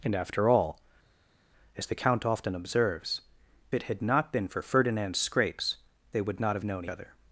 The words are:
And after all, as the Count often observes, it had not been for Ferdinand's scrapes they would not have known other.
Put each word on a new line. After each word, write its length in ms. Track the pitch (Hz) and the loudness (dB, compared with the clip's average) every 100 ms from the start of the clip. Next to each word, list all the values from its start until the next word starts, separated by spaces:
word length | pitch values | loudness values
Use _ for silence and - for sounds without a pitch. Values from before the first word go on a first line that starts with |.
And 120 | - | -2
after 340 | 98 90 - 110 | -4 -2 2 6
all, 300 | 120 80 - _ _ _ _ _ _ _ _ _ - | 6 4 -6 _ _ _ _ _ _ _ _ _ -10
as 100 | - | -6
the 80 | - | 0
Count 280 | 131 120 113 | 2 2 0
often 280 | 113 107 | 0 -2
observes, 680 | 90 90 120 113 80 - - _ - - _ _ | -4 0 2 2 0 -6 -8 _ -20 -20 _ _
it 100 | 123 | -4
had 180 | - 101 | -2 -4
not 320 | 107 139 156 | 2 0 2
been 140 | 123 95 | -4 -2
for 140 | - | -6
Ferdinand's 580 | - 131 123 110 101 87 | 2 4 4 0 -2 -2
scrapes 580 | - 127 98 - - - _ _ _ | 0 2 0 -2 -6 -8 _ _ _
they 100 | 113 | -2
would 180 | 101 95 | -2 -2
not 160 | 110 | -2
have 100 | 104 | -2
known 220 | 104 95 87 | -4 -4 -6
other. 260 | - - - _ | -10 -14 -20 _